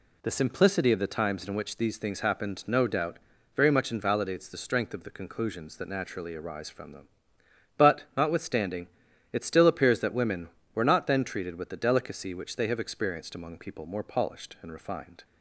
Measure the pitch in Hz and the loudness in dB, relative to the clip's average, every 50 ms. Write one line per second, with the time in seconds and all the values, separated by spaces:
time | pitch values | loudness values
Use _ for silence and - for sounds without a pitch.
0 | _ _ _ _ - 117 - - 135 120 - - 185 190 - - 139 123 113 92 | _ _ _ _ -4 -4 0 2 0 0 6 6 6 6 6 4 4 4 4 4
1 | 101 - - - 110 101 98 90 - - 101 104 104 - - - 117 110 104 - | 2 -2 0 0 0 0 0 -2 -4 -4 -4 -4 -4 -6 -4 -2 -2 -2 -2 -2
2 | - 104 98 - - 107 98 - 110 101 98 - - - 113 131 127 107 101 95 | -6 -6 -4 0 0 0 0 0 -4 -6 -6 -8 -4 0 2 2 2 2 0 -2
3 | 85 85 - - _ _ _ _ _ _ _ - 139 151 147 135 123 - 113 104 | -2 -4 -6 -12 _ _ _ _ _ _ _ 4 4 4 4 4 0 0 -6 -2
4 | 92 98 104 107 101 92 92 90 - - - - - - 131 123 113 - - 90 | 0 2 2 2 0 -2 -4 -6 -8 -10 -10 -10 -4 -2 -2 -2 -2 -2 -8 -10
5 | - 98 - - 98 87 - - 113 110 - 85 78 80 - - 87 87 98 95 | -12 -14 -12 -12 -12 -10 -4 -4 -4 -2 -4 -6 -12 -14 -10 -10 -8 -6 -6 -8
6 | 90 - - 92 85 85 82 78 80 85 78 76 78 - - - 78 73 71 71 | -8 -8 -8 -10 -8 -8 -8 -8 -8 -8 -8 -8 -10 -12 -14 -14 -16 -16 -16 -18
7 | 71 _ _ _ _ _ _ _ _ _ _ _ _ _ _ - 147 147 - - | -20 _ _ _ _ _ _ _ _ _ _ _ _ _ _ 6 6 6 6 4
8 | - _ _ 131 147 156 165 160 - - - 117 104 90 87 87 87 - _ _ | -8 _ _ 0 2 2 2 -2 -2 0 0 0 0 0 -4 -6 -8 -12 _ _
9 | _ _ _ _ _ _ - 120 - - - 165 170 170 160 - 139 127 117 - | _ _ _ _ _ _ -6 -4 -4 4 6 8 8 8 6 6 4 4 4 4
10 | - 104 101 120 123 110 95 87 85 - _ _ _ _ _ 110 117 139 170 175 | 0 -2 0 0 0 0 -2 -4 -6 -14 _ _ _ _ _ 0 2 4 4 2
11 | - - 139 135 127 - - 107 90 90 85 85 90 _ - - - 117 127 127 | 2 2 2 2 2 0 -4 -6 -6 -6 -6 -8 -8 _ -6 0 2 4 4 4
12 | - - - - - 95 90 90 87 - - - 117 107 120 - 104 - - - | 2 -2 -10 -8 -6 -6 -6 -6 -8 -8 -4 -2 -2 -2 -2 -4 -4 -8 -4 -2
13 | 110 98 87 80 - - - 87 85 82 85 - - 98 - - 78 80 95 104 | -2 -2 -2 -6 -10 -10 -12 -10 -10 -10 -12 -12 -12 -12 -10 -10 -10 -6 -6 -6
14 | 104 - - 127 107 - - - - - - _ - 82 80 80 - - 98 78 | -6 -2 -2 -2 -2 -2 -4 -12 -16 -18 -16 _ -14 -14 -14 -12 -10 -8 -8 -8
15 | - - 85 - - _ _ _ | -10 -14 -20 -20 -20 _ _ _